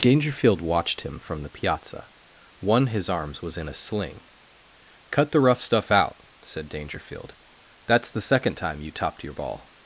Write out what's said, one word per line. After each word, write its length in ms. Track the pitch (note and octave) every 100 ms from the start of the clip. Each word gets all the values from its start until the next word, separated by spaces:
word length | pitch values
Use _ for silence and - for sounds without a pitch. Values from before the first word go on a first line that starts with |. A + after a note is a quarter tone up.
Dangerfield 600 | A#2+ C#3+ D3 C#3 B2 F2+
watched 400 | E2+ E2+ - -
him 180 | - C#2+
from 240 | - D#2
the 60 | D2
piazza. 580 | - F#2+ D#2 - - - - - - - -
One 280 | F#2+ A#2 C3+
his 200 | A2 F#2
arms 360 | F2 D2+ C#2
was 120 | F2
in 140 | D#2+ D#2
a 40 |
sling. 480 | - - G#2 F#2+ - - - - - - - - - -
"Cut 200 | - D3
the 80 | D#3+
rough 220 | C3 B2
stuff 300 | - A2 -
out," 260 | G2+ E2+ - - -
said 260 | - D#2+ D2+
Dangerfield, 640 | D#2 D2 F2+ - G1+ - - - - - -
"that's 240 | - A#2+ -
the 120 | A2
second 340 | - C3 B2
time 260 | - E2+ D2
you 80 | D2+
topped 340 | - E2 -
your 120 | D2
ball." 340 | C#2 C2+ G#1 - -